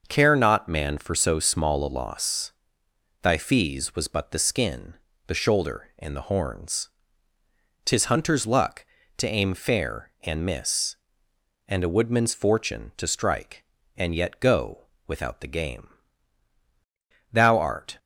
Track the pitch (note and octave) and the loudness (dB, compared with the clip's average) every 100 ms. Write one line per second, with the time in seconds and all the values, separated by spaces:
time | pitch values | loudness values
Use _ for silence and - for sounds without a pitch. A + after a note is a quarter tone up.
0 | - - D3 C#3+ A2 G#2+ - D#2 D2 D2 | -2 4 6 6 6 4 2 0 0 -4
1 | - E2 - D#2+ - - D2+ C#2+ C#2+ C2 | -4 0 2 2 0 0 0 0 -2 -4
2 | A1+ - - - - _ _ _ _ _ | -6 -6 -4 -4 -8 _ _ _ _ _
3 | _ _ F#2 D#2+ - C3 E2 C2+ - - | _ _ 0 0 2 2 2 -4 -6 -6
4 | D#2+ D#2+ - D#2 - - A2 B1+ G1+ - | -4 -6 -4 -2 -2 0 -4 -4 -12 -20
5 | _ _ - - - G#2 D#2 - - _ | _ _ -8 -2 2 2 0 -8 -14 _
6 | D#2 C#2+ - G2 C#2+ G1+ - - - _ | -10 -10 -2 -2 -2 -6 -8 -8 -8 _
7 | _ _ _ _ _ _ _ _ - B2 | _ _ _ _ _ _ _ _ 0 0
8 | - D3 D#3+ C#3+ A2 B2+ F2 - _ _ | 2 0 2 0 2 2 0 -4 _ _
9 | _ - B2 G#2+ G2 F2+ - A2+ C2+ A1 | _ -6 -4 0 0 -2 0 0 -2 -8
10 | - _ - D#2+ F2+ C#2+ - - - - | -14 _ -6 -4 -2 -4 -4 -4 -4 -8
11 | _ _ _ _ _ _ - G2 F2 F#2 | _ _ _ _ _ _ -4 -2 2 2
12 | A#2 A#2+ A2+ - G2+ A2 - A1+ - - | 2 0 0 0 2 2 0 -8 -12 -8
13 | - - G#2 A#1 - - _ _ _ - | -6 -2 -2 -2 -6 -20 _ _ _ -6
14 | F2 E2 F2 - B2+ F#2+ A1 - _ _ | -2 -2 -4 0 2 2 0 -12 _ _
15 | - D#2 B1+ - B1+ E2 D2+ A#1 - _ | -10 -6 -6 -8 -8 -6 -6 -8 -16 _
16 | _ _ _ _ _ _ _ _ _ _ | _ _ _ _ _ _ _ _ _ _
17 | _ _ _ A2+ A#2 A2+ D#2 - - - | _ _ _ 6 6 6 2 -4 -10 -18